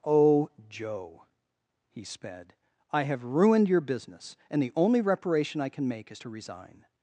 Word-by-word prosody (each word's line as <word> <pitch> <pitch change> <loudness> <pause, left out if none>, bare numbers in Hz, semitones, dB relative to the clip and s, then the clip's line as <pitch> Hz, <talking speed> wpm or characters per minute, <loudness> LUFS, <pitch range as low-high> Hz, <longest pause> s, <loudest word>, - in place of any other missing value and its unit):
"Oh, 150 0 +4 0.2
Joe," 110 -2 -11 0.6
he - - -16
sped, 90 0 -14 0.4
"I 150 -1 0
have 140 -3 -5
ruined 200 - +4
your 180 -2 +3
business, 120 - -9
and 150 - -1
the 125 -3 -4
only 215 +9 +3
reparation 165 -7 -1
I 135 - -4
can 135 -1 -6
make 110 -4 -8
is 105 - -16
to 125 - -14
resign. 110 -2 -16
145 Hz, 160 wpm, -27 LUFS, 110-165 Hz, 0.6 s, Oh